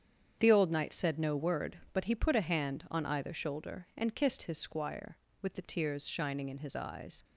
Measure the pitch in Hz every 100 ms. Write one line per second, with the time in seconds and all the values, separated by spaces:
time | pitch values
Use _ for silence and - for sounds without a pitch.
0 | _ _ _ _ 226 208 180 160 151 -
1 | 170 147 156 147 160 156 - 170 - 190
2 | 190 226 - 254 156 165 143 139 - 165
3 | 156 147 143 156 160 147 - 123 180 -
4 | 226 - 277 - - 160 - 156 147 147
5 | - - _ _ 190 - - - 156 143
6 | - - 147 139 135 135 147 127 - 82
7 | - - -